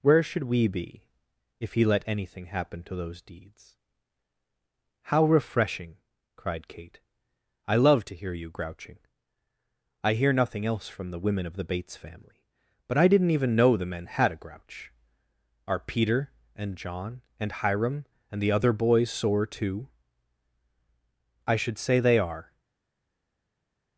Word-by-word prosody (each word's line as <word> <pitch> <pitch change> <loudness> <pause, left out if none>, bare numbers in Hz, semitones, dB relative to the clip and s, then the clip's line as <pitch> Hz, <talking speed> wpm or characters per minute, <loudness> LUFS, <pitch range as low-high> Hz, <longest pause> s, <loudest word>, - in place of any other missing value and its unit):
Where 155 +4 +7
should 145 - -5
we 120 -2 +3
be 90 -4 -8 0.5
if - - -8
he 115 0 +4
let 105 -2 +3
anything 95 -4 -6
happen 90 -2 -7
to 95 - -9
those 85 0 -8
deeds?" 95 +3 -23 1.4
"How 155 +1 +6
refreshing!" 110 - +1 0.4
cried - - -7
Kate. 85 0 -18 0.6
"I 105 - +2
love 130 -2 +6
to 100 - -12
hear 95 0 -7
you 85 -1 -9
grouching! 80 -1 -10 1.0
I 110 +1 +3
hear 135 +5 +3
nothing 120 -5 0
else 110 -3 -3
from 95 -2 -10
the 85 -1 -8
women 100 -2 -1
of 85 +2 -10
the 95 -3 -6
Bates 90 0 -6
family, - - -20 0.4
but 125 - -3
I 170 +5 +8
didn't 185 -3 +5
even 130 -7 +1
know 120 +1 +7
the 90 - -4
men 85 -1 -8
had - - +2
a - - -12
grouch. - - -16 0.7
Are - - -1
Peter, 115 +5 0 0.3
and 100 -3 -7
John, 90 +8 -9 0.2
and 105 -1 -4
Hiram, 115 +9 -1 0.3
and 105 0 -6
the 105 +1 +2
other 120 +4 +4
boys 115 +1 +3
sore, 105 -2 0
too?" 105 +3 -6 1.6
"I 115 - +3
should 110 -1 -3
say 125 +2 +3
they 120 -2 +6
are! 85 -5 -4
105 Hz, 150 wpm, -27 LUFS, 90-120 Hz, 1.6 s, I